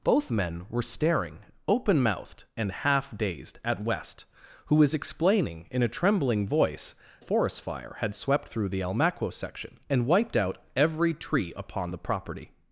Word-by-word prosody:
Both 295 - +3
men 90 -4 -2
were 120 +1 -1
staring, 160 +7 +1 0.2
open 200 - +3
mouthed 110 -7 -2
and 105 -4 -2
half 140 +2 0
dazed, 95 - -5
at - - -2
West, - - -3 0.4
who 150 - +3
was 150 0 +7
explaining 155 - +1
in 125 -1 0
a 120 - 0
trembling 135 - +2
voice - - +1 0.2
forest - - 0
fire - - -9
had 105 -1 -1
swept 140 +1 +3
through 105 -4 -3
the 95 0 -3
Almaquo 95 0 0
section - - -5
and 125 -4 +2
wiped 205 - +3
out 95 -4 -2
every 160 +4 +3
tree 90 - -2
upon 95 -2 -6
the 90 - -7
property. - - -6
120 Hz, 160 wpm, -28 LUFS, 100-155 Hz, 0.4 s, was